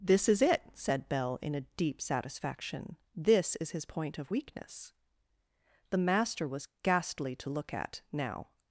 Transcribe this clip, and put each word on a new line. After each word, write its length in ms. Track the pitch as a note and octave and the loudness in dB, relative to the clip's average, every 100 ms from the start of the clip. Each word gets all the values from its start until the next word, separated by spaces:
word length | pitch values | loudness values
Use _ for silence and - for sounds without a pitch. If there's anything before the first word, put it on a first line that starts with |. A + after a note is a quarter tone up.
"This 240 | F#3+ F#3+ - | 6 6 6
is 140 | G#3 | 6
it," 220 | C#4+ - - | 6 4 -2
said 360 | - - C3+ - | -6 0 0 0
Bell 280 | C#3 B2+ B2+ | 0 0 -2
in 100 | - | -2
a 140 | C#3+ C3 | -4 -6
deep 340 | - E3 - | -2 -2 -2
satisfaction. 960 | - C3 - - C#3+ C#3 - C#3+ - - _ | -2 -2 -2 -6 -6 -6 -8 -8 -10 -14 _
"This 400 | - D#3 A3 - - | -2 4 4 4 -4
is 120 | D#3+ | -6
his 160 | E3 | -6
point 320 | - - D#3 D#3 | -6 -6 -6 -6
of 160 | C#3 | -4
weakness." 640 | A#3 - - - - - _ _ _ _ _ _ _ _ _ _ | -6 -6 -16 -14 -16 -18 _ _ _ _ _ _ _ _ _ _
The 80 | F#3+ | 2
Master 500 | F3+ G3 A3+ - D3+ | 4 4 2 -2 -4
was 200 | C3+ - _ | -4 -10 _
ghastly 520 | F#3+ F3+ - - C3+ B2+ | 2 2 0 -6 -6 -4
to 120 | D3+ | -6
look 240 | D3 - | -6 -4
at, 300 | G2 - - _ | -6 -6 -10 _
now. 380 | D3 B2+ - - _ _ | -6 -4 -6 -14 _ _